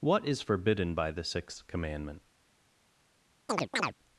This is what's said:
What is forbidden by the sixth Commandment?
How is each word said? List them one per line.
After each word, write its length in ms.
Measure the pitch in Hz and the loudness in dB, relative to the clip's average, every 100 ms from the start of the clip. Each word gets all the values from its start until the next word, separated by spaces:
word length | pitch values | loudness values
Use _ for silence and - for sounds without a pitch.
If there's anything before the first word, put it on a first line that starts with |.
What 240 | 143 202 | 6 4
is 160 | 147 131 | 4 -2
forbidden 540 | - 98 101 101 87 | 2 2 4 2 2
by 180 | 82 80 | 0 0
the 140 | 80 80 | -2 -4
sixth 420 | - - - - | -4 -6 -18 -8
Commandment? 540 | 90 80 76 73 73 _ _ _ _ _ _ _ _ _ _ _ _ - 202 131 254 143 - _ | -4 -4 -4 -8 -12 _ _ _ _ _ _ _ _ _ _ _ _ -4 -2 0 -2 -2 -6 _